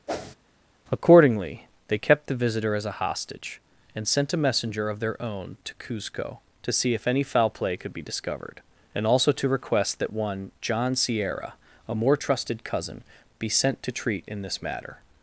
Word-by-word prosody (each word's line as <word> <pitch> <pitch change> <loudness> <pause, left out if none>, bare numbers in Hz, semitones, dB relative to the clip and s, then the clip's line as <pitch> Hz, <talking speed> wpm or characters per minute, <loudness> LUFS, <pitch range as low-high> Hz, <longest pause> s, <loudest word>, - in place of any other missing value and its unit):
Accordingly, 140 - +7 0.2
they 105 - 0
kept 150 +6 +4
the 135 - -2
visitor 110 -3 0
as 105 0 -2
a 105 -2 -6
hostage - - -5 0.4
and 110 -1 -7
sent 140 +6 +2
a 165 -4 0
messenger 110 -5 0
of 105 +1 -6
their 110 0 -3
own 105 -6 -8
to - - -7
Cuzco 110 -4 -8 0.3
to - - -3
see 125 -1 +3
if 110 0 -4
any 135 +3 +2
foul 115 -4 +3
play - - -3
could - - -10
be - - -9
discovered, - - -7 0.3
and 105 - -2
also 130 +5 +5
to 135 - -1
request 135 -1 0
that - - -3
one 100 -3 -5
John 120 +3 -1
Sierra, 110 -5 -1 0.3
a 115 - -3
more 130 +7 +3
trusted 130 -5 -2
cousin, - - -6 0.4
be 110 - -4
sent 135 +5 +2
to 125 - -4
treat 110 -6 -3
in 105 -1 -8
this 95 -3 -5
matter. - - -8
115 Hz, 175 wpm, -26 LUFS, 105-130 Hz, 0.4 s, Accordingly